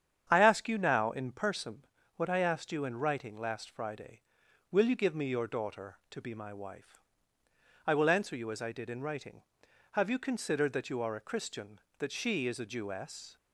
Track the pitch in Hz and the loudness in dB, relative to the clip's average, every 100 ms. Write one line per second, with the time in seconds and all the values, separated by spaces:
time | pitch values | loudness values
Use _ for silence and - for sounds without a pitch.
0 | _ _ _ 170 220 214 - 220 175 123 | _ _ _ 8 8 6 -2 0 4 4
1 | 110 135 131 123 208 - - 113 _ _ | 2 -2 -6 -2 -2 -2 -8 -12 _ _
2 | _ - 165 185 175 160 - 160 135 117 | _ -6 -2 2 2 0 -4 -4 -2 0
3 | 151 139 113 107 113 110 - - 110 107 | 0 -2 -6 -6 -4 -4 -8 -6 -6 -6
4 | - - _ _ _ _ _ 185 233 247 | -14 -18 _ _ _ _ _ 4 4 4
5 | 190 151 139 123 113 123 104 - 95 - | 0 0 0 0 -2 -2 -4 -6 -14 -14
6 | _ 139 123 110 104 101 98 90 _ - | _ -12 -10 -10 -10 -10 -12 -12 _ -20
7 | _ _ _ _ _ _ _ _ - 151 | _ _ _ _ _ _ _ _ 2 6
8 | 151 185 208 131 113 110 117 113 113 120 | 6 4 0 -6 -6 -4 -6 -6 -6 -6
9 | 147 151 - - _ _ _ _ _ - | -6 -6 -10 -18 _ _ _ _ _ 0
10 | 196 254 - 233 - 147 147 135 - 127 | 2 0 -2 -4 0 2 2 2 -2 -2
11 | 113 107 - 233 - - 104 104 _ _ | 0 -2 -4 -6 -6 -10 -12 -16 _ _
12 | 143 - 240 190 123 117 110 120 101 95 | -6 -2 -2 0 0 -2 -6 -4 -4 -6
13 | 147 - - - _ | -8 -12 -16 -20 _